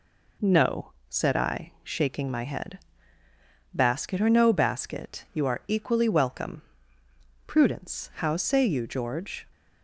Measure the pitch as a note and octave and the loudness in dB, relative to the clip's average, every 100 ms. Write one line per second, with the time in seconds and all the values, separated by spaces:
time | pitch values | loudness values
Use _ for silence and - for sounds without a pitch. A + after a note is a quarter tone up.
0 | _ _ _ _ G3+ F3 C3 - - _ | _ _ _ _ 4 6 4 0 -10 _
1 | _ - C#3+ B2 A#2+ - E3 _ - - | _ 0 0 2 0 -4 -10 _ -12 -2
2 | C#3 C#3 C#3 B2 B2+ D3 - - - _ | -2 -2 -4 -4 -4 -6 -8 -12 -18 _
3 | _ _ _ _ _ _ _ D#3+ B2 B2+ | _ _ _ _ _ _ _ 0 0 0
4 | - F#3 A3 A#3 A#3 F3+ A#2 A#2+ - - | -4 0 4 4 4 4 0 -2 -8 -10
5 | - - - D#3+ C3+ B2 - G#3+ - A#3 | -10 -14 -8 -2 -2 -2 -2 -4 0 0
6 | A#3 E3+ B2+ - - D3+ _ _ _ _ | 2 2 0 -2 -10 -10 _ _ _ _
7 | _ _ - _ - D4+ B3 A#2+ - - | _ _ -20 _ -2 4 4 2 -8 -12
8 | - - D#3 E3 - C4+ B3 C#3 A#2 C3+ | -12 -6 -2 -2 0 2 2 0 -2 -4
9 | A#2+ C#3+ G3+ - - _ _ _ | -4 -6 -8 -14 -16 _ _ _